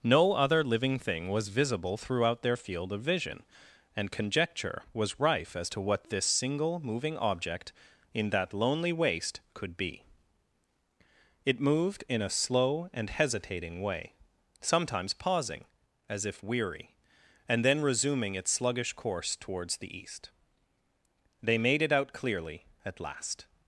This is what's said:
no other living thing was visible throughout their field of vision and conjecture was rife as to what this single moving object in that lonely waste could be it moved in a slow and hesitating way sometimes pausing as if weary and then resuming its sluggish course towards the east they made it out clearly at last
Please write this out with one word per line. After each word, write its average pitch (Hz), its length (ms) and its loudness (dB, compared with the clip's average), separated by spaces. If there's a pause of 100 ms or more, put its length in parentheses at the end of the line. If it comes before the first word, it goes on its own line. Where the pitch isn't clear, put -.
no 156 300 8
other 151 300 4
living 131 340 2
thing 87 320 -2
was 101 200 0
visible 101 460 0
throughout 117 460 0
their 120 160 2
field 92 340 -4
of 101 100 -4
vision 160 420 -2 (520)
and 101 160 -2
conjecture - 680 0 (120)
was 107 260 -2
rife 135 360 0
as 87 160 -4
to 104 100 -4
what 98 280 0
this 98 160 0
single 147 540 0
moving 139 380 -4
object 87 540 -2 (420)
in 107 180 0
that 95 220 0
lonely 143 380 2
waste 151 500 -2 (140)
could 87 220 -8
be - 280 -4 (1400)
it 131 160 2
moved 156 480 2
in 113 140 2
a 98 80 -2
slow 135 640 0
and 110 180 -6
hesitating 92 720 -2
way 98 300 -4 (480)
sometimes 120 540 0
pausing 151 500 -2 (440)
as 104 160 -4
if 101 200 -6
weary 107 500 -4 (540)
and 117 160 2
then 143 160 6
resuming 127 540 2
its 95 160 -4
sluggish 123 420 0
course 90 420 -4
towards 87 440 -6
the 90 180 -12
east - 340 -16 (1120)
they 113 160 4
made 135 240 4
it 151 100 2
out 139 200 2
clearly 82 540 -4 (180)
at - 160 -8
last - 480 -10 (180)